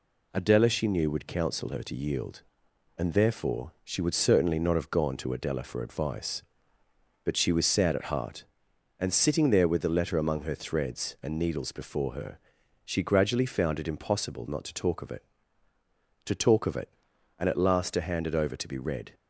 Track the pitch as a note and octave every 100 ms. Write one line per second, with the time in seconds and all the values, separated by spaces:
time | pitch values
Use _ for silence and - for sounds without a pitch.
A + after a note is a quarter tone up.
0 | _ _ _ F#2+ F#2 G#2+ A#2 - G#2+ F#2
1 | D#2 D2 - F2 D#2+ - A#1+ C2 - B1
2 | D2 C2+ G1+ - _ _ _ _ _ -
3 | F2 D#2+ A2 - C#2+ A#1 B1+ _ - -
4 | E2+ - - G2 E2 D#2+ E2+ E2 - F2
5 | D2+ C2 C2 B1 D2 C2 B1 A#1+ A#1 -
6 | D#2 G#1+ - - _ _ _ _ _ _
7 | _ _ - - - E2 D#2+ - F2 C#2+
8 | - C#2 A1+ - - _ _ _ _ _
9 | F#2 - - D3+ D3+ G2 E2+ E2 E2 E2+
10 | E2+ E2+ D#2 D#2 D#2 C#2+ - D#2+ C2+ B1
11 | - - D2 D#2+ E2+ C#2+ B1+ - - D2
12 | C2+ B1+ G1+ - _ _ _ _ - -
13 | F2+ G2 G2 A#2+ B2+ - E2 D#2 D#2 D2+
14 | - G#2 - B1+ A#1+ D2 - - F2+ E2+
15 | - A#1 _ _ _ _ _ _ _ _
16 | _ _ - G2+ - A2 F2+ - - _
17 | _ _ _ _ F#2 - F#2 F#2 F2+ F2+
18 | E2 E2+ D#2+ D#2 D2+ - - C2+ C2+ C2
19 | G#1+ _